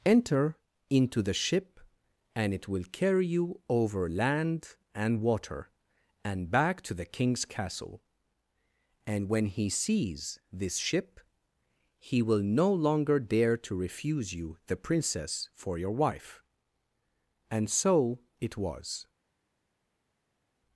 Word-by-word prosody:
Enter 155 - +5 0.3
into 130 -4 +4
the 100 -2 -1
ship 185 - 0 0.6
and 105 -3 +1
it 95 - -7
will 95 -2 -3
carry 185 0 +3
you 175 +2 -1
over 105 -7 +1
land 150 - 0 0.2
and 110 +2 +1
water, 115 -2 -1 0.5
and 95 -4 -4
back 175 - +3
to - - -6
the 85 -1 -7
King's 125 +7 0
castle. - - -8 1.0
And 100 -2 -2
when 110 -1 +3
he 100 0 -2
sees 100 - 0
this 95 -1 -3
ship - - -1 0.8
he 125 - +1
will 110 -2 +3
no 135 - +4
longer 150 -4 +3
dare 115 -1 +3
to 115 -3 -7
refuse 100 - -3
you 85 -1 -9
the 95 - -2
Princess 160 - -1
for 90 -3 -6
your 95 +4 -3
wife." 110 - -1 1.1
And 110 -1 0
so 125 - +4 0.2
it 115 -2 -5
was. 95 -4 -5
115 Hz, 120 wpm, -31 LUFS, 100-155 Hz, 1.1 s, Enter